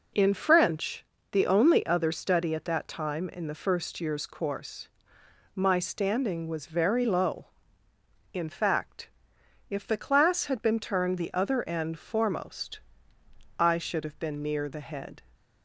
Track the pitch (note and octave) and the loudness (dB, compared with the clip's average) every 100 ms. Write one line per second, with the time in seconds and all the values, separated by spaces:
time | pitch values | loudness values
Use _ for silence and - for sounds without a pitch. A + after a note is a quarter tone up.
0 | _ - G3 G3+ - E4 A3+ D#3+ - - | _ 2 2 2 4 6 6 0 -6 -10
1 | _ _ _ G3+ - G3 D4 D4 - E3+ | _ _ _ 0 4 6 6 6 4 0
2 | D#3+ - - F3 D#3+ D#3 - E3 - - | 0 -2 0 2 2 -2 -2 -4 -4 -6
3 | D#3 D3+ F3+ - D#3 D3+ - F3 - - | -4 -4 -6 -6 -8 -4 0 0 -2 -6
4 | D#3+ D3 - - D3+ C#3 D3 - - _ | -4 -4 -6 -4 -4 -4 -8 -14 -18 _
5 | _ - - _ _ - F#3+ F3+ F3 - | _ -20 -20 _ _ -2 2 2 0 -2
6 | G3 A#3 B3 E3 E3 D#3+ - D#3+ E3 A#3+ | 0 0 -2 -2 -4 -6 -2 0 2 2
7 | A#3+ F3+ F3+ - - _ _ _ _ _ | 2 2 2 -2 -12 _ _ _ _ _
8 | _ _ _ F#3 D#3+ - G#3 C#3+ - - | _ _ _ -6 -6 0 2 2 -2 -18
9 | - _ _ _ _ _ _ G3+ - A3 | -20 _ _ _ _ _ _ -8 -4 -4
10 | - C#4 E4 F4 - B3+ A3 A3 - F#3+ | 2 4 4 2 -4 0 0 0 0 0
11 | F3+ F3+ E3+ F3+ G3 C4 - E3+ D#3+ D#3+ | 0 0 -2 -2 0 -2 -2 -2 -2 -6
12 | - A3 A3 D#3 - - - - - - | -4 0 0 -2 -6 -10 -12 -12 -18 -20
13 | - - - - - - E3+ E3+ - E3 | -20 -20 -20 -20 -18 0 2 2 -2 -4
14 | D#3 - D#3 D3 D3 D3+ D3 D3 C3 D3 | -4 -6 -6 -2 -2 -2 -2 -8 -8 -10
15 | - - - _ _ _ | -10 -14 -20 _ _ _